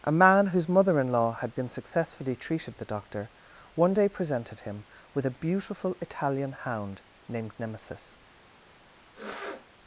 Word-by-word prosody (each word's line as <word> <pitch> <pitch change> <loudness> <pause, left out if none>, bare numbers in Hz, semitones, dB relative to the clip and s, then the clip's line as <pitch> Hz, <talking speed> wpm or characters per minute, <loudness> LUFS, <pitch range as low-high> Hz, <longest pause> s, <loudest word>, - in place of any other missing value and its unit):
A 145 - +1
man 190 +5 +9
whose 180 -3 +2
mother 185 -3 +6
in 130 -2 +1
law 115 -2 +3
had 115 0 -6
been 125 -1 -4
successfully 155 -3 -2
treated 160 -4 -4
the - - -10
doctor, 105 0 -7 0.5
one 175 +3 +6
day 200 0 +5
presented 130 - -3
him 105 -1 -10 0.3
with 140 -1 -1
a 135 - +1
beautiful 185 +6 -3
Italian 140 -4 -2
hound 105 -7 -6 0.3
named 115 -3 -6
Nemesis. 110 -2 -6
135 Hz, 140 wpm, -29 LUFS, 115-180 Hz, 0.5 s, man